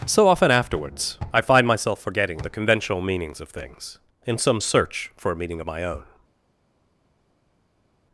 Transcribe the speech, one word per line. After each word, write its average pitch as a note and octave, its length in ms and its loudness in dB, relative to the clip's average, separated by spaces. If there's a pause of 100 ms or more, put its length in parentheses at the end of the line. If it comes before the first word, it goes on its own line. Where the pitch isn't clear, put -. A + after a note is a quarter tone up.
So G#3+ 200 6
often F3+ 240 4
afterwards D#2+ 640 -2 (140)
I A2+ 100 4
find B2+ 260 6
myself A2 320 0
forgetting F#2+ 400 -2
the E2+ 100 -10
conventional G#2+ 520 0
meanings F#2 380 -4
of D#2 100 -14
things, - 500 -16 (260)
in A#2 120 -2
some A#2 220 0
search - 560 -2
for - 160 -6
a E2+ 40 -4
meaning E2+ 260 -8
of E2 80 -10
my E2 180 -6
own. - 340 -10 (2000)